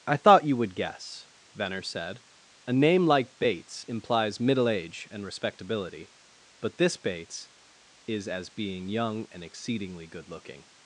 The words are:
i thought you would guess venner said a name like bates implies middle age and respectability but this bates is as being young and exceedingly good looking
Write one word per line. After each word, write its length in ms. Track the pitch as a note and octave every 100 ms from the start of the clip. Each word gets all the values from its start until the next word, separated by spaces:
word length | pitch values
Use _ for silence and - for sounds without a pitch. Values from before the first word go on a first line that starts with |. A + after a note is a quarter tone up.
| -
i 100 | D3
thought 300 | G#3 F#3+ D#3
you 100 | B2
would 160 | A2
guess 540 | F#2 F2 - - - - - -
venner 300 | G2+ G2 F#2+
said 380 | - F#2+ E2+ G#2 - - - -
a 80 | -
name 320 | B2+ D3+ F#3
like 320 | E3+ C#3+ B2 _
bates 460 | B2 E2+ - -
implies 560 | - A2+ - A#2 G#2+ G2+
middle 280 | A#2+ C3+ A#2+
age 400 | G#2 E2+ - -
and 120 | G#2+
respectability 840 | G2 - G#2+ - F#2+ A2 F2 D2+ - - - - - _
but 200 | A2+ -
this 180 | F3 -
bates 540 | - E2+ E2+ - - - - - - - -
is 200 | G#2+ G2
as 220 | F#2 F2+
being 400 | - G2+ F#2 F#2
young 380 | A2 A#2 G#2+ G#2
and 120 | F2+
exceedingly 640 | E2 - - A2+ F#2+ F2+ E2
good 200 | F2 C#2
looking 360 | D#2+ - C2+ - -